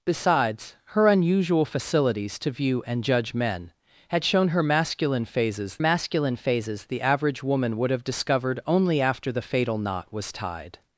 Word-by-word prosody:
Besides, 135 -11 +1
her 215 0 +4
unusual 180 -4 +4
facilities 125 -8 -1
to 155 - -2
view 130 -2 -1
and 120 0 -3
judge 120 -1 0
men 105 -8 -3 0.4
had 170 -2 -1
shown 190 -1 +4
her 170 0 +1
masculine 150 -4 +1
phases 105 -5 -3
masculine 160 -4 +1
phases 110 -5 -3
the 125 -2 -6
average 140 +1 +1
woman 130 -5 -1
would 130 +1 0
have 130 -2 -1
discovered 130 -1 -1
only 170 -3 +3
after 130 0 0
the 125 -1 -3
fatal 120 -4 -1
knot 95 -4 -5
was 105 -3 -6
tied. - - -9
130 Hz, 160 wpm, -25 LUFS, 115-155 Hz, 0.4 s, her